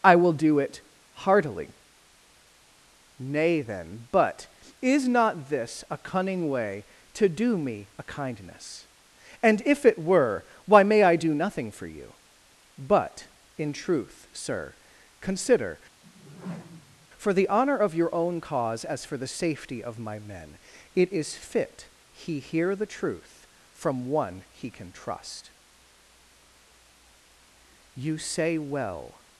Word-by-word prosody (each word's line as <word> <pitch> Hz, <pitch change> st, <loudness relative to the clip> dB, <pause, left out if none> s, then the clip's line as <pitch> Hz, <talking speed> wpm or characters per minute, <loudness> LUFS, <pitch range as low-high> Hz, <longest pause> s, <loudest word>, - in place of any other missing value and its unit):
"I 190 Hz, -2 st, +11 dB
will 175 Hz, 0 st, +6 dB
do 155 Hz, 0 st, +3 dB
it 140 Hz, -, -1 dB, 0.3 s
heartily. -, -, +1 dB, 1.5 s
Nay, 150 Hz, +5 st, +1 dB
then, 105 Hz, -, -11 dB
but -, -, +2 dB, 0.3 s
is 260 Hz, 0 st, +3 dB
not 220 Hz, -, +2 dB
this 115 Hz, -6 st, -5 dB
a 150 Hz, -, -5 dB
cunning 185 Hz, -2 st, -3 dB
way 105 Hz, -6 st, -4 dB, 0.3 s
to 205 Hz, -2 st, +4 dB
do 220 Hz, +4 st, 0 dB
me 110 Hz, -8 st, -7 dB
a -, -, -12 dB
kindness?" 120 Hz, -, -11 dB, 0.6 s
"And 215 Hz, -2 st, +6 dB
if 290 Hz, -1 st, +3 dB
it 225 Hz, -6 st, +7 dB
were! 175 Hz, +3 st, +3 dB, 0.2 s
Why, 205 Hz, 0 st, +10 dB
may 210 Hz, 0 st, +6 dB
I 170 Hz, -3 st, +8 dB
do 165 Hz, -2 st, 0 dB
nothing 150 Hz, -, -3 dB
for 90 Hz, -5 st, -13 dB
you? 80 Hz, -, -17 dB, 0.6 s
But 65 Hz, -, +1 dB, 0.3 s
in 150 Hz, -2 st, -4 dB
truth, 345 Hz, -, -4 dB
sir, -, -, -7 dB, 0.4 s
consider, 245 Hz, -, 0 dB, 1.4 s
for 205 Hz, -2 st, 0 dB
the 195 Hz, 0 st, +4 dB
honor 260 Hz, +7 st, +3 dB
of 210 Hz, -7 st, +2 dB
your 165 Hz, 0 st, 0 dB
own 170 Hz, 0 st, -1 dB
cause 115 Hz, -5 st, -3 dB
as -, -, -6 dB
for 145 Hz, -, -8 dB
the 130 Hz, -, -7 dB
safety 135 Hz, -5 st, -5 dB
of 120 Hz, -1 st, -11 dB
my 105 Hz, -2 st, -9 dB
men, 95 Hz, -8 st, -16 dB, 0.4 s
it 180 Hz, +1 st, +3 dB
is 155 Hz, -5 st, -3 dB
fit -, -, -5 dB, 0.2 s
he 160 Hz, -4 st, -8 dB
hear 165 Hz, +8 st, -1 dB
the 215 Hz, +1 st, -4 dB
truth -, -, -8 dB, 0.3 s
from 130 Hz, -7 st, -4 dB
one 130 Hz, -11 st, -2 dB
he -, -, -12 dB
can -, -, -17 dB
trust" -, -, -11 dB, 2.4 s
"You 155 Hz, +4 st, -5 dB
say 160 Hz, +1 st, -1 dB
well. 145 Hz, -3 st, -7 dB
160 Hz, 130 wpm, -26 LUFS, 125-195 Hz, 2.4 s, I